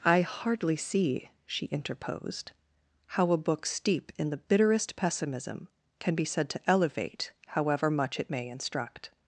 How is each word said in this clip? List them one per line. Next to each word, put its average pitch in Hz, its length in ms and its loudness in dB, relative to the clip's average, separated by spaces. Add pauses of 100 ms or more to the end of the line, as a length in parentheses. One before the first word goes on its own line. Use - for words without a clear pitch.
"I 170 180 6
hardly 180 540 0
see," 160 540 0 (160)
she - 220 -6
interposed, - 840 -6 (540)
"how 180 260 2
a 170 60 6
book 156 280 0
steep - 520 0
in 156 120 0
the 143 80 -4
bitterest 214 580 2
pessimism 139 720 -4 (320)
can 170 160 0
be 160 100 0
said 151 240 -2
to - 160 -6
elevate 180 640 2 (160)
however 151 440 2
much 143 280 0
it - 120 -6
may 123 200 -4
instruct." - 640 -8 (160)